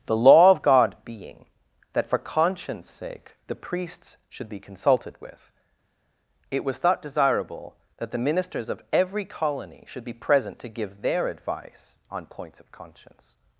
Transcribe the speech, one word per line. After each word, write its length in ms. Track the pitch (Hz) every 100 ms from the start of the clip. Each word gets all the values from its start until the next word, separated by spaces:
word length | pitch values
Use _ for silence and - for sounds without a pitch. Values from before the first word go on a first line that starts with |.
| -
The 100 | 110
law 320 | 123 156 185
of 140 | 165
God 320 | 147 131 110 -
being, 400 | - 113 80 - - _ _ _ _
that 160 | 123 -
for 80 | 120
conscience' 720 | - - 170 185 - 104 -
sake 460 | - 87 - - _
the 100 | -
priests 640 | - - 180 170 - - - _
should 200 | - 110
be 100 | 101
consulted 600 | - 95 147 127 - -
with, 300 | - - - _ _ _ _ _ _ _ _ _ _
it 120 | 135
was 140 | 127 120
thought 240 | 175 185
desirable 760 | 151 151 139 113 85 82 85 _ _ _
that 140 | 110
the 60 | 117
ministers 520 | 131 170 175 139 113
of 140 | 104 _
every 320 | 160 185 202 190
colony 580 | - 156 139 92 76 -
should 160 | 127
be 100 | 117
present 460 | 117 - 143 107 90
to 80 | 120
give 340 | 110 101 98
their 260 | 117 175 127
advice 680 | 82 - 78 - - - - _
on 160 | 98 82
points 320 | - 85 -
of 100 | -
conscience. 680 | - 85 80 - - - - _